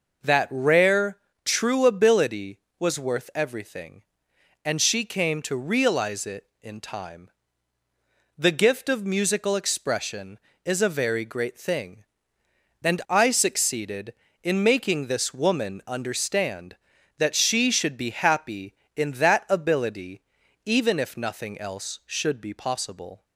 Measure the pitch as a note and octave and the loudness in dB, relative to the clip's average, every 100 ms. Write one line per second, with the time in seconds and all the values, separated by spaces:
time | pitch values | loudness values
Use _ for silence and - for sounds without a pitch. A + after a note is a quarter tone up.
0 | _ _ C#3 C#3+ A#2 C3 C#3 E3 F#3 G3+ | _ _ 2 2 2 0 4 6 6 4
1 | G3+ F#3+ _ _ - - A#3 C4 B3+ F#3+ | 0 -8 _ _ -4 0 2 4 4 6
2 | A3 A3+ C3+ G#2+ G2 G2 _ _ F3 D3 | 4 6 2 -2 -10 -14 _ _ -2 -2
3 | C3 B2 - D3+ D3 A#2+ G2+ F#2+ E2 G2 | -4 -4 -4 -4 -4 -6 -10 -14 -14 -18
4 | _ _ _ _ _ _ D3+ D#3 - A3+ | _ _ _ _ _ _ -4 0 2 0
5 | A3+ G3 E3 D#3 - C3 C#3 A#3+ C4 D3+ | -2 -2 0 -2 -4 -6 -2 2 2 2
6 | G#2 G2+ G#2 G2 _ _ A2 G#2+ - G#2+ | -2 -4 -8 -10 _ _ -16 -14 -12 -10
7 | F2+ E2+ F2+ _ _ _ _ _ _ _ | -12 -16 -20 _ _ _ _ _ _ _
8 | _ _ _ - E3 D3 G#3+ C4 - B3+ | _ _ _ 0 0 4 2 2 -4 -4
9 | G3 F#3+ G3+ G3+ G3+ G3+ - - - A2 | -2 -2 0 -2 -2 -2 -2 -4 -2 -4
10 | - G#2 F#2+ G#2 _ _ E3+ F3+ G#3 D3 | -4 -10 -14 -18 _ _ -4 0 0 0
11 | A#2 A2+ A2 B2 A#2+ - - E3 F#2 G#2 | 0 -2 -4 -6 -6 -4 -4 -4 -4 -16
12 | _ _ _ _ _ _ _ _ E3 F3 | _ _ _ _ _ _ _ _ -2 -2
13 | - F#3 A#3+ A#3 F#3+ - - A#2 G2+ G2+ | 2 4 4 4 0 0 -2 -2 -6 -8
14 | G#2+ _ _ _ E3+ F#3+ G#3 C4 G#3+ D#3 | -10 _ _ _ -2 2 4 4 2 -2
15 | C3 B2+ - B2+ E3+ E3+ G2+ G2 - B2+ | -2 -2 -2 0 0 2 -4 -8 -8 -6
16 | B2 A#2 - G3+ E3 F#2 F2+ - _ _ | -6 -4 -2 0 -2 -4 -14 -20 _ _
17 | _ _ D#3 - - A3+ B3 A3+ D#3 B2+ | _ _ 0 2 2 4 2 2 -2 -2
18 | A#2+ - E3+ D#3 - G2+ F#2+ _ _ - | -6 2 2 2 -2 -10 -10 _ _ -4
19 | D3 B2+ D#3+ G3+ - F#3+ D#3 D3 A#2 G#2 | -4 2 4 4 2 0 2 0 0 -6
20 | F2+ F#2+ _ _ _ _ - A#3 A3+ F3 | -14 -16 _ _ _ _ 0 2 4 0
21 | B2 - A2+ - A2 G2+ G#2 G2 - - | -2 -4 -6 -6 -10 -8 -8 -8 -10 -12
22 | _ - D#3 B2+ G#2 G2+ B2+ B2+ - F2+ | _ -2 -2 -2 -8 -6 -6 -4 -6 -10
23 | F2+ F#2+ _ | -14 -16 _